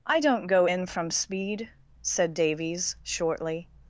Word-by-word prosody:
"I 310 +2 +5
don't 250 - +3
go 185 -1 +6
in 180 +1 +2
from 170 -3 -4
speed," 200 +6 -2 0.3
said 170 -3 +1
Davies, 165 +2 0
shortly. 160 0 -3
180 Hz, 140 wpm, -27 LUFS, 165-195 Hz, 0.3 s, go